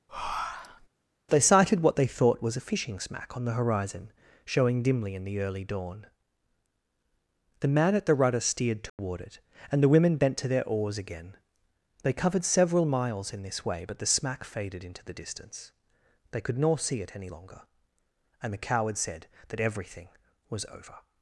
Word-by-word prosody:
They 150 - +6
sighted 190 - +7
what - - +6
they 135 -2 +2
thought 120 0 +2
was 115 +1 -2
a 130 - -7
fishing 155 - -4
smack - - -10
on 125 - -6
the 120 -1 -2
horizon, 110 -3 -2 0.3
showing 125 -3 +2
dimly 120 -7 0
in 95 0 -9
the 100 +1 -6
early 95 -1 -5
dawn. 95 +1 -9 1.5
The 145 - 0
man 155 +7 +4
at 205 -1 0
the 155 -3 +5
rudder 125 -3 +3
steered 115 -2 0
toward 90 -3 -9
it, - - -16 0.3
and 140 0 +2
the 140 - +8
women 160 +3 +6
bent 140 -2 +2
to 130 - -2
their 130 0 +1
oars 105 -1 -3
again. 90 0 -12 0.7
They 135 - 0
covered 180 +4 0
several 175 -3 +4
miles 120 -8 -2
in 100 -2 -11
this 95 - -7
way - - -5
but - - -11
the - - -7
smack - - +2
faded 95 -2 -9
into 90 0 -15
the - - -13
distance. - - -12 0.6
They - - -4
could 130 -1 -5
nor 160 +2 +3
see 130 -1 -2
it 90 - -11
any 95 -3 -12
longer. 90 +1 -17 0.8
And 120 -4 -6
the - - -7
coward 110 -1 -2
said - - -4 0.2
that 110 - -9
everything 100 -5 -5 0.4
was - - -5
over. - - -18
115 Hz, 180 wpm, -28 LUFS, 100-140 Hz, 1.5 s, the